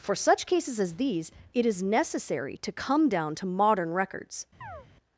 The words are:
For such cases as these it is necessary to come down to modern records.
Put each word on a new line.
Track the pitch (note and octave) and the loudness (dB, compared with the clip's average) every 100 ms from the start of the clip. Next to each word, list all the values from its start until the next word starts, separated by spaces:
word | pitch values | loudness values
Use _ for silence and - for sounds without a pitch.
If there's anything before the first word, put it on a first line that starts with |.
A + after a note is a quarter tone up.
For | - | -2
such | G3 - F#4 - | 2 4 4 4
cases | F4+ - A3 | 0 0 -2
as | F#3 | -2
these | E3 C4+ E3+ D#3+ - - | 0 -2 -2 -4 -14 -4
it | B3 | 0
is | A#3 F3+ | 0 0
necessary | F#3+ A3 E4 D#4 - D3+ C3 - | 0 2 0 -4 -4 -4 -4 -8
to | - | -10
come | - - D4 D#4 | -8 0 2 4
down | F#3 D#3 | 2 -2
to | D3+ F#3+ | -4 -4
modern | F#3 G#3+ G#3 E3 | 2 4 4 0
records. | F3 F#3+ - - - - - A#5 E5 B4 _ _ | -2 -2 -6 -12 -14 -14 -16 -14 -14 -18 _ _